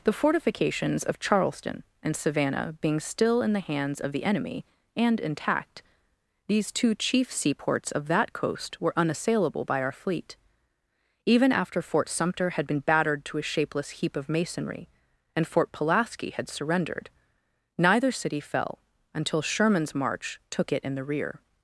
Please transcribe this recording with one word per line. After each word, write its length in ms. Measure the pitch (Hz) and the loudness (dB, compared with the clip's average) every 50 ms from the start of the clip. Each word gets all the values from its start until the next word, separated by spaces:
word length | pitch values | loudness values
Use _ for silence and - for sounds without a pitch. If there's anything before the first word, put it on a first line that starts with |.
| _ | _
The 100 | 220 208 | 0 0
fortifications 880 | - - 302 311 330 - 233 - - 160 147 151 - 160 151 151 147 - | 2 2 2 2 2 0 0 0 2 0 0 0 -2 -2 -2 -2 -2 -2
of 160 | - 143 - | -4 -6 -4
Charleston 640 | - - 208 196 175 143 - - - - - - - _ _ _ | 0 2 4 4 4 2 -2 -4 -8 -8 -8 -8 -14 _ _ _
and 140 | - 160 156 | -6 -4 -4
Savannah 600 | - - 165 147 151 143 139 135 - 123 165 160 - | 0 -2 0 2 2 0 2 0 -2 -4 -4 -6 -4
being 180 | - 160 151 156 | -2 0 0 0
still 440 | - - - - 226 233 233 240 233 | -2 -6 0 2 2 4 4 2 2
in 100 | 220 208 | 2 0
the 60 | 202 | 0
hands 400 | 170 - 151 143 143 143 143 - | -2 -2 -2 -2 -2 -2 -4 -4
of 120 | - 143 | -4 -4
the 120 | 143 139 - | -4 -2 0
enemy, 420 | 196 214 147 - - - - - _ _ _ _ _ _ | 0 0 0 -2 -4 -8 -10 -10 _ _ _ _ _ _
and 240 | - 233 233 226 214 | 0 2 2 2 2
intact, 640 | - 160 147 - - - 180 - - _ _ - _ _ _ _ _ _ _ _ _ _ _ _ _ | 0 -4 -4 -2 0 0 0 0 -2 _ _ -20 _ _ _ _ _ _ _ _ _ _ _ _ _
these 240 | - 202 214 202 - | 0 0 0 0 -2
two 240 | - - - 233 214 | -2 2 2 2 2
chief 360 | - - - - 254 254 - | 2 0 2 2 2 2 0
seaports 600 | - - - 151 135 - - - 135 - - - | -4 0 0 0 0 0 0 0 0 0 -2 -4
of 160 | - 147 147 | -4 -4 -2
that 260 | 147 165 202 - - _ | 2 2 2 2 0 _
coast 480 | - - 123 - - - - - - | -4 -2 -2 -2 -4 -8 -12 -10 -2
were 160 | 175 170 - | -2 0 2
unassailable 680 | 160 170 160 147 - - 226 226 220 180 143 - 147 123 | 2 2 2 0 0 0 0 2 2 2 0 0 -4 -2
by 180 | - 131 135 | -2 -2 0
our 100 | 131 131 | -2 -4
fleet. 460 | - - - 196 180 - - - - _ _ _ _ _ _ _ _ _ _ _ _ _ _ _ _ _ _ | -6 -4 -4 -4 -4 -4 -6 -10 -20 _ _ _ _ _ _ _ _ _ _ _ _ _ _ _ _ _ _
Even 240 | 208 233 240 262 269 | 4 6 6 6 4
after 320 | 254 - 185 - - 180 - | 4 2 0 0 -4 -4 -4
Fort 260 | - - 156 - - | 0 0 0 0 0
Sumter 420 | - - 170 180 180 - 185 180 | 0 0 0 0 2 0 -2 0
had 140 | - - 151 | 0 -2 -2
been 140 | - 151 147 | 0 -2 0
battered 440 | - - 156 160 156 156 147 147 - | 2 4 4 4 4 2 0 -2 -4
to 120 | - - | -6 -6
a 60 | 151 - | -6 -4
shapeless 480 | - - 165 147 - - 147 143 - | -2 0 0 0 0 -2 -6 -6 -6
heap 240 | - - - 160 - | -6 -4 -4 -4 -4
of 120 | 151 143 | -4 -4
masonry, 640 | - 151 160 170 - - 147 143 135 - - 175 _ _ _ _ _ _ _ _ _ _ | -2 -2 -2 -2 -2 -4 -6 -6 -6 -8 -10 -12 _ _ _ _ _ _ _ _ _ _
and 120 | 160 165 | -2 -2
Fort 240 | - - 170 147 - | 2 2 2 2 2
Pulaski 600 | - - 151 156 170 214 233 - - - - - | -2 -2 0 2 2 2 2 -2 -6 -10 -10 -6
had 180 | - - - - | -6 -6 -8 -8
surrendered, 640 | - - 147 151 170 185 160 - - - - - _ _ _ _ _ _ _ _ _ _ _ _ _ | -8 -6 -2 0 0 0 0 -2 -4 -10 -10 -14 _ _ _ _ _ _ _ _ _ _ _ _ _
neither 340 | - 170 180 196 240 254 262 | 4 4 6 6 6 4 0
city 280 | - - - 156 151 147 | -2 -2 -6 -4 -4 -4
fell 400 | - - - 131 - - - _ _ _ _ _ _ _ - | -6 -2 -2 -2 -2 -2 -6 _ _ _ _ _ _ _ -6
until 280 | 156 151 - - 156 | -4 -2 0 0 -2
Sherman's 520 | 147 - - - 214 220 202 170 156 143 - | -2 -2 0 4 4 4 4 4 2 0 -2
march 460 | 139 135 117 92 - - - - - _ _ | -2 0 0 -2 -4 -6 -12 -12 -12 _ _
took 220 | - - 175 - | -4 -4 -2 0
it 100 | 147 135 | -2 -2
in 120 | - 135 139 | -2 -4 -4
the 100 | 135 131 | -4 -4
rear. 380 | 143 151 147 95 69 - - _ _ _ _ | -4 -4 -4 -4 -6 -8 -12 _ _ _ _